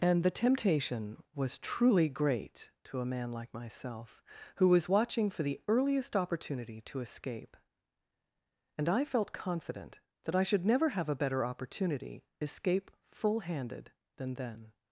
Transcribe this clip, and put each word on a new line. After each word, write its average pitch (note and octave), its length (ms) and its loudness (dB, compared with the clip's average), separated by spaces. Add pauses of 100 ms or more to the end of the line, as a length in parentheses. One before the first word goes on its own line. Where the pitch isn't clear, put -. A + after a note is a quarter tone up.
And F3 200 6
the F3+ 80 4
temptation D3+ 880 0 (140)
was C3+ 240 -2
truly G3 500 4
great C3 640 -2 (140)
to B2+ 160 -4
a B2 40 -2
man B2 260 -2
like A#2 220 -8
myself, A#2 720 -10 (320)
who F#3 120 6
was F3+ 220 6
watching G#3+ 420 2
for F3+ 140 -4
the C#3 240 0
earliest C4+ 480 2
opportunity C3 680 -2
to - 180 -6
escape; - 560 -8 (1200)
and D3+ 100 0
I A3 160 2
felt A3+ 280 0
confident - 640 -6 (240)
that E3 140 -2
I F#3+ 80 4
should F#3 200 2
never C4 260 2
have F#3 180 -2
a D3 80 0
better C3 280 0
opportunity B2 800 -4 (160)
escape - 520 -2 (100)
full G#3+ 380 -2
handed B2+ 500 -6 (280)
than C3 160 -4
then. A2+ 360 -10 (220)